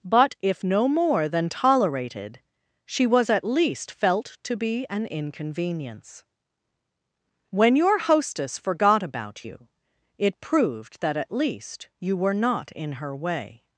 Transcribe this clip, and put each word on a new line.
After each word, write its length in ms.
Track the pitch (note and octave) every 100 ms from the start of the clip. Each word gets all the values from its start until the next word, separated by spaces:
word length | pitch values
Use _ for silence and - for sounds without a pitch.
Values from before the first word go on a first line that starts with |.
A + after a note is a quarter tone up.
But 320 | F#3 A3+ C4+ -
if 220 | G3 F#3
no 240 | F#3 G3 C4
more 420 | D4+ E4+ G#3 D#3
than 200 | E3 E3
tolerated 880 | - C4 C4+ F#3+ C3+ B2+ G#2 G#2 A#2+ _ _ _ _
she 220 | _ - B3
was 220 | B3 A3+
at 160 | G#3
least 480 | G#3 C#4 D#4+ C3+ -
felt 500 | - G3 F#3+ - -
to 120 | - A3+
be 300 | A3+ A#3 C4
an 180 | G3+ A3+
inconvenience; 1160 | D#3 D3 - D3+ D3+ F3 E3+ C3 A2 - - _ _ _ _ _ _ _ _ _ _ _ _ _
when 260 | F#3+ A3+ C4
your 220 | F4+ G#4
hostess 600 | - D#4 - - C#3 -
forgot 440 | - E3 G3+ G#3+
about 440 | E3+ B2 G#2+ -
you 240 | A2+ B2+ B2+ _ _ _ _ _
it 240 | G3+ -
proved 600 | - D#4 F#3+ A2+ A2 -
that 160 | D#3+ D3
at 140 | -
least 580 | A3+ D4 G#2 - - - _
you 160 | F3+
were 180 | F#3+ F#3+
not 380 | G3+ A#3+ F#3+ C3+
in 200 | - D3+
her 220 | C3 C#3+
way. 480 | C#3 E3+ E3 G#2 A2+ _